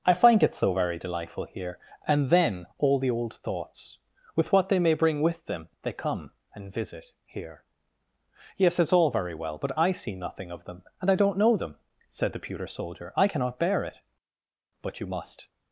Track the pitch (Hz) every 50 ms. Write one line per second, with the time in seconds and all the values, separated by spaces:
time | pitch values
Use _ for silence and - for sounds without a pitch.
0 | _ 180 175 - - 233 233 196 160 - - - - 98 90 92 90 87 85 85
1 | - 90 87 85 85 82 - - 87 - _ 101 92 90 87 _ - - - _
2 | _ - 147 147 143 127 147 180 170 127 95 90 95 - _ _ 143 139 139 131
3 | 131 131 120 120 120 113 - - - 113 98 87 82 - _ - - - - _
4 | _ _ _ _ _ - _ - 156 - - 196 190 190 196 185 175 165 160 151
5 | 160 160 151 147 151 170 160 - _ - 98 82 80 - _ _ - 123 - -
6 | - 101 - 92 78 71 _ _ _ _ - 104 101 98 - 113 107 - - 80
7 | - - _ _ _ _ - 104 87 80 80 - _ _ _ _ _ _ _ _
8 | _ _ _ _ _ _ _ _ - - - - 190 175 170 - 170 - 185 180
9 | 170 143 113 107 90 87 85 78 80 78 78 76 - 131 131 151 160 190 185 -
10 | - - 95 92 90 87 - - 95 87 87 85 - - 92 95 _ - _ _
11 | - 180 190 185 202 202 185 202 208 233 226 156 92 80 76 _ _ _ _ _
12 | - _ - - 117 101 - 90 - - 98 82 95 87 - - 95 85 87 -
13 | 87 87 - 156 190 202 - 147 127 123 - _ 165 185 202 147 92 80 - _
14 | _ _ _ _ _ _ _ _ _ _ _ _ _ _ _ _ - 98 - -
15 | 107 92 92 87 80 - - - - _ _ _ _ _